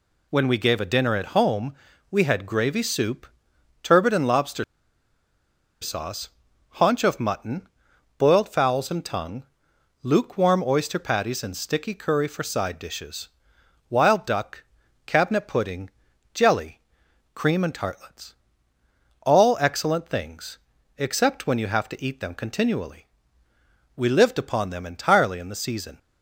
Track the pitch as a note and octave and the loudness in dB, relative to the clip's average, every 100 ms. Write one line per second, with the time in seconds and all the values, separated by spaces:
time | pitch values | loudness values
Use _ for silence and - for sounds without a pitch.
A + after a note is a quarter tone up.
0 | _ _ _ C#3+ C3+ A#2+ A#2+ A#2+ F#2+ B2 | _ _ _ 0 2 2 2 2 2 0
1 | B2+ G#2 F#2 F#3+ A3+ G#2 B2+ - _ _ | 2 0 0 2 2 0 -6 -10 _ _
2 | _ G3+ D3+ G#2 G2+ A2 B2 G3 A3+ - | _ 0 2 0 0 0 0 -2 -4 -2
3 | A2 C3+ - _ _ _ _ _ - F3 | -4 -4 -14 _ _ _ _ _ 4 6
4 | A3+ G3+ B2+ B2+ C#3 - A2 _ _ _ | 6 0 2 2 0 -8 -10 _ _ _
5 | _ _ _ _ _ _ _ _ - E2+ | _ _ _ _ _ _ _ _ -10 -10
6 | D#2+ G2+ - _ _ _ _ - F#3+ A#3 | -10 -10 -14 _ _ _ _ 2 2 4
7 | G#3 - A2+ F#2+ G#2 D#3 - _ _ _ | 0 0 -2 -2 -6 -8 -10 _ _ _
8 | _ _ C#3 F3+ G#3+ - C3 B2+ - F3 | _ _ 4 4 2 0 0 0 -4 -8
9 | - G2 E2 A2 - _ _ _ _ _ | -6 -6 -6 -12 -16 _ _ _ _ _
10 | B2+ E3+ B3 - F3+ F#3 C3 C#3 D3 E3 | 0 0 0 0 2 2 2 0 -2 -8
11 | - A2 G#2 - F#2+ E2+ - D#3 A3+ G3 | -2 -2 -2 -6 -8 -10 -4 -4 -4 -6
12 | - D3+ D3 - D3+ - F#2 D#2+ - - | -2 0 -2 -6 -6 -4 -4 -6 -12 -12
13 | D2 - - _ _ _ _ _ _ A#2+ | -12 -14 -16 _ _ _ _ _ _ 2
14 | E3 G#3+ - G#2 - - _ _ _ _ | 4 2 0 -4 -4 -16 _ _ _ _
15 | - D#3 F#3 G#3+ - B2+ F#2+ F2+ F#2+ _ | 0 2 2 -2 -2 -2 -2 -8 -12 _
16 | _ _ _ - A#3 C3 D#2 - _ _ | _ _ _ 2 4 4 -4 -18 _ _
17 | _ _ _ - D3+ E3+ F3 - F#2+ - | _ _ _ -2 0 2 -2 -4 -6 -6
18 | - - - _ _ _ _ _ _ _ | -20 -20 -20 _ _ _ _ _ _ _
19 | _ _ - D#3+ A3+ A#3+ C#3+ - D#3 D#3+ | _ _ 2 6 6 4 0 -2 -2 -4
20 | - A#2 D#2 E2 - - _ _ _ - | -2 -6 -6 -14 -18 -20 _ _ _ -8
21 | C#3 - C4 C4+ - A#2+ G#2+ A2 - - | -6 0 0 0 -2 -2 0 -2 -2 -8
22 | C3 C3+ F2+ E2+ A2 - A#3 D#3 D#2+ - | -8 -6 -10 -8 -8 -2 0 -2 -6 -14
23 | _ _ _ _ _ _ _ _ _ - | _ _ _ _ _ _ _ _ _ -4
24 | A#2+ C3+ A#3 - C#3 A#2 G2 F2+ F2 F2 | 0 4 4 2 -4 -4 -4 -6 -10 -6
25 | - G3 A2+ F2+ F2 G#2+ - A2+ D#2 C2 | 4 4 4 -2 -8 -10 -8 -8 -10 -18
26 | _ _ | _ _